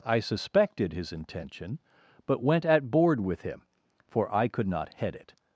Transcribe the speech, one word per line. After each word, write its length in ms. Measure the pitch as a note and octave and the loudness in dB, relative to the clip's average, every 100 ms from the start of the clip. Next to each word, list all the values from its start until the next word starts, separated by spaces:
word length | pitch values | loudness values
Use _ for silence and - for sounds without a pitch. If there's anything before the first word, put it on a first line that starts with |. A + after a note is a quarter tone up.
I 140 | A#2 A2+ | 2 0
suspected 720 | - G#2+ - G3 G#3 - F#2+ | 0 -6 2 2 2 0 -4
his 180 | E2+ E2+ | -2 -8
intention, 680 | E2 D#2 E2+ C#2+ - F2 C#3 _ _ _ _ | -8 -8 -10 -12 -12 -10 -10 _ _ _ _
but 180 | - C3+ | -4 0
went 220 | C3 E3 | 2 2
at 260 | E3 D#3 C3 | 4 2 4
board 280 | D3 E3+ C#3 | 4 4 2
with 220 | F#2 E2+ | 0 -4
him, 220 | F2+ C2 _ _ _ _ _ | -6 -12 _ _ _ _ _
for 260 | A#2+ G2+ | -2 0
I 140 | G#2 A#2+ | 0 0
could 200 | - G2 | 0 -2
not 280 | E2+ D2+ | -2 -6
head 200 | - F#2+ | -6 -8
it. 180 | - - _ _ | -8 -20 _ _